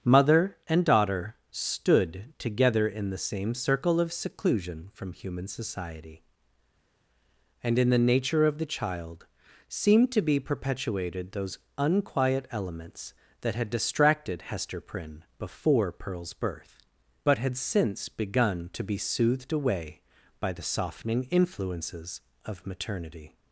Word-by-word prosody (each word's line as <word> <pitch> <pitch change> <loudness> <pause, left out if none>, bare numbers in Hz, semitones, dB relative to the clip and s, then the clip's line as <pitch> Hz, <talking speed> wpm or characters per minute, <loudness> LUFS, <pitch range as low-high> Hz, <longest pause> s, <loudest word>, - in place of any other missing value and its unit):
Mother 155 +9 +7
and 170 +2 +4
daughter 105 - +3 0.2
stood 100 - +1
together 115 -1 +3
in 100 -2 -4
the 95 - -6
same 105 +2 -2
circle 135 +7 +2
of 170 -1 +1
seclusion 90 - -2
from 95 -3 -8
human 90 0 -8
society; 80 -8 -8 1.4
and 120 0 +1
in 125 0 +5
the 125 - +5
nature 130 +6 +4
of 150 -1 0
the 160 - -2
child 85 - -6 0.4
seemed 225 +5 +5
to 220 -4 +3
be 150 -3 +3
perpetuated 105 - -3
those 95 -2 -5 0.2
unquiet 135 -5 +1
elements 85 -6 -7 0.3
that 115 -3 -1
had 120 -1 -3
distracted 145 - +2
Hester - - -5
Prynne 80 -1 -10
before - - +1
Pearl's 85 -3 -8
birth, - - -7 0.4
but 145 -1 +5
had 130 +1 -2
since 130 - 0
begun 100 -5 0
to - - -5
be 105 -2 -3
soothed 120 +7 0
away 100 - -2 0.4
by 95 - -1
the 85 -2 -10
softening 115 +9 -2
influences 90 - -1 0.2
of 95 -4 -9
maternity. 85 -5 -8
110 Hz, 130 wpm, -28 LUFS, 90-135 Hz, 1.4 s, Mother